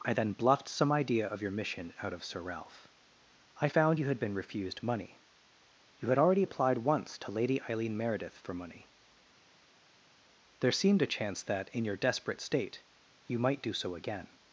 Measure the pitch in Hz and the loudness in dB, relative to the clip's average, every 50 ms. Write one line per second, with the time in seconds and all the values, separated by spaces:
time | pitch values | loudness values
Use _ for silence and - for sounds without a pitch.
0 | - 120 117 127 110 107 101 - 113 123 139 - - - - - 151 143 147 151 | 0 2 2 2 2 0 0 2 4 4 4 4 2 -10 0 2 4 4 4 2
1 | 143 127 120 113 107 98 107 98 104 98 95 107 101 - - - 85 85 - - | 2 2 2 0 2 0 -4 -4 -4 -4 -2 -2 -4 -4 -6 -8 -10 -10 -10 -8
2 | - 101 90 85 - - - 90 85 90 87 80 - - - - - - _ _ | -6 -6 -6 -8 -10 -8 -8 -8 -8 -6 -8 -10 -12 -14 -18 -20 -20 -20 _ _
3 | _ _ _ _ _ _ - _ _ _ _ - 147 147 - 165 156 160 165 156 | _ _ _ _ _ _ -20 _ _ _ _ -2 -2 2 4 4 6 6 4 2
4 | 143 139 139 113 123 107 101 95 92 - - 107 98 92 90 - - 113 120 107 | 2 0 0 0 0 -2 -2 -2 -4 -4 -4 -4 -4 -4 -6 -4 -2 -2 -2 -2
5 | 90 - - - _ _ _ _ _ _ _ _ _ _ _ _ _ _ _ _ | -4 -8 -16 -20 _ _ _ _ _ _ _ _ _ _ _ _ _ _ _ _
6 | - 113 127 131 151 180 190 202 190 175 - - 135 131 127 123 113 139 156 123 | 0 2 4 6 6 6 6 4 2 0 0 0 2 2 2 2 2 2 2 2
7 | 90 - - - - - 101 110 120 123 135 139 - - 113 113 113 113 107 104 | 0 -6 -12 -12 -10 -6 -2 0 0 2 0 -2 -2 -4 -4 -2 -2 -2 -2 -2
8 | 117 117 110 92 92 82 - - - - 92 90 87 85 85 85 - - _ _ | 0 -2 -2 -2 -4 -8 -12 -12 -10 -8 -8 -8 -8 -10 -14 -18 -20 -20 _ _
9 | - _ _ _ _ _ _ _ _ _ _ _ _ _ _ _ _ _ _ _ | -20 _ _ _ _ _ _ _ _ _ _ _ _ _ _ _ _ _ _ _
10 | _ _ _ _ _ _ _ _ _ _ _ _ - 127 117 - - 196 202 190 | _ _ _ _ _ _ _ _ _ _ _ _ 2 2 2 4 4 4 4 4
11 | 139 120 - - 110 104 92 - - - 104 95 98 - - 123 113 107 101 95 | 2 0 0 -4 -4 -4 -6 -8 -4 -4 -4 -4 -4 -4 -4 -2 -2 -2 -2 2
12 | - 127 117 - - - 101 - - - - 139 104 90 - - - _ _ _ | 2 0 0 0 -4 -6 -6 -6 -4 -2 -2 -2 -2 -4 -8 -16 -18 _ _ _
13 | _ _ _ _ _ - 123 117 120 131 139 135 - 117 98 - - 95 87 82 | _ _ _ _ _ -4 -2 0 0 0 0 0 -4 -4 -4 -4 -4 -6 -6 -6
14 | - 120 107 95 82 - - _ _ _ | -8 -8 -8 -8 -10 -14 -20 _ _ _